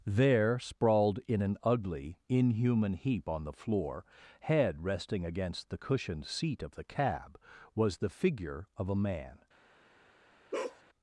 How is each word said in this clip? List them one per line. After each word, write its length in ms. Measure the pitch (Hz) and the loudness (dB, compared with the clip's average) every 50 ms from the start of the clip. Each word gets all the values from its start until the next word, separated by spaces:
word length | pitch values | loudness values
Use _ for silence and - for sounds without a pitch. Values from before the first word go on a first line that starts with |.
| - | -2
There, 520 | 107 101 101 131 139 127 110 107 113 120 | 0 2 4 4 6 6 6 4 2 2
sprawled 600 | 123 - - - _ 123 113 107 107 104 104 98 - - | -2 -4 -10 -4 _ 4 4 6 6 6 4 2 -2 -2
in 160 | - 117 98 101 | -2 0 2 2
an 160 | 98 101 - | 0 0 0
ugly, 560 | - 113 123 123 98 95 82 69 69 76 87 _ _ | 2 2 2 2 0 -4 -6 -6 -8 -10 -12 _ _
inhuman 680 | _ 123 127 127 123 117 110 120 123 123 113 107 101 95 | _ 2 4 4 4 4 2 2 4 4 4 2 2 -2
heap 360 | - - 139 127 92 - | -2 -2 -2 -2 0 -2
on 160 | 80 80 78 78 | -4 -4 -4 -6
the 80 | 76 | -8
floor, 540 | 73 - - 117 107 98 82 69 65 87 - _ - - - - - _ | -10 -8 -4 0 0 0 0 -2 -6 -8 -12 _ -20 -20 -20 -20 -20 _
head 400 | - - 156 156 131 98 78 73 | -4 0 2 2 2 2 0 -2
resting 440 | 82 92 98 98 - - 113 98 87 | -4 -4 -4 -4 -4 -4 -4 -2 -2
against 420 | 85 85 95 92 90 85 - - | -4 -2 -2 -4 -4 -4 -8 -8
the 100 | _ - | _ -10
cushioned 480 | - - - 135 127 - - 87 76 73 | -10 -2 -2 -2 -2 -2 -4 -6 -6 -8
seat 360 | - - - - 165 127 - | -8 -6 -4 -4 -4 -4 -6
of 140 | - 73 - | -8 -10 -10
the 100 | - 80 | -14 -16
cab, 520 | - - - 139 123 82 - - - - - _ - - - - - _ | -10 -4 -2 0 0 -2 -4 -8 -16 -20 -20 _ -20 -20 -20 -20 -8 _
was 220 | 110 110 104 87 | 0 0 0 0
the 120 | - 107 95 | -2 -4 -6
figure 580 | - - - 185 151 104 90 73 71 73 98 _ _ | -2 0 0 0 0 0 -6 -8 -8 -10 -12 _ _
of 100 | - 98 | -6 -4
a 80 | 92 98 | -2 0
man. 480 | 98 101 101 92 78 65 64 64 - _ _ _ _ _ _ _ _ _ _ _ _ _ _ _ _ _ _ _ _ _ _ - - - - - - - _ _ _ | 0 0 0 -2 -6 -8 -12 -18 -20 _ _ _ _ _ _ _ _ _ _ _ _ _ _ _ _ _ _ _ _ _ _ -6 -6 -6 -8 -10 -16 -20 _ _ _